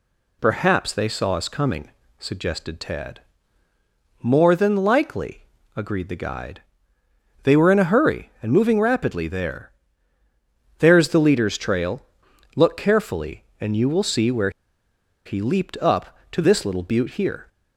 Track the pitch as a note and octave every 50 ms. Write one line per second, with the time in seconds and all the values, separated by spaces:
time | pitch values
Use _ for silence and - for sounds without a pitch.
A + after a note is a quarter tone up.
0 | _ _ _ _ _ _ _ _ - A2+ - - - F#3 F#3 - - - - -
1 | G#2 A2 - - A2 G2 F#2 E2+ - - - - D3 C3+ F#2 D2+ D2 - _ _
2 | _ _ _ _ - - G#2+ F#2+ - F2+ D#2+ - _ - D#2+ - - - F2 D2
3 | C#2 B1 - - _ _ _ _ _ _ _ _ _ _ _ _ _ _ _ _
4 | _ _ _ _ - A#2 C3 D3 E3+ F3 F3 E3+ G3+ G#3 G#3 G3 F#3+ G3+ A#3 C#4+
5 | D#4 - - G3+ - - - - _ _ _ _ _ _ _ A2+ G#2 - G#2+ F#2+
6 | F2+ F#2 F2+ F2 F2+ D2 C2 B1+ B1 C2 F2+ - _ _ _ _ _ _ _ _
7 | _ _ _ _ _ _ _ _ _ C3+ C#3+ D3+ D#3+ F3+ G3 G3+ F#3+ D#3 G3+ B3+
8 | D#4 - D#2+ - - _ _ _ - A2 B2+ F#3+ A3+ A#3 A3+ G#3 G#3+ A#3 C4 B3
9 | - A#2+ - F2 E2 D#2+ F#2 F#2 F2+ D#2 C2+ - - _ _ _ _ _ _ _
10 | _ _ _ _ _ _ _ _ _ _ _ _ _ _ _ _ - D#3+ F3 F3
11 | D#3 C#3+ - E3 D3+ D3+ C#3+ A#2+ A2+ G2+ - - - - G2+ F2+ E2+ F2 G#2+ C#3
12 | _ _ _ _ _ _ _ _ _ _ _ B2+ D#3 E3+ - - - G3 G#3+ A3
13 | - - G2+ E2 D2+ D2+ - - _ _ _ _ A2+ G#2+ G#2+ G#2+ A#2+ C3+ D#3 F#3
14 | G#3 - - - A2 A#2+ B2+ A#2 G2+ G2 - _ _ _ _ _ _ _ _ _
15 | _ _ _ _ _ - - G2 G2+ A#2+ F#3 G3 F3+ - - - - E3 A2 F2+
16 | - - _ _ _ _ - - E3 E3 G#3 - - G2+ F2+ F#2 F2 - A#2 A#2
17 | B2 A#2+ - - G3 C#3+ - - - _ _ _ _ _ _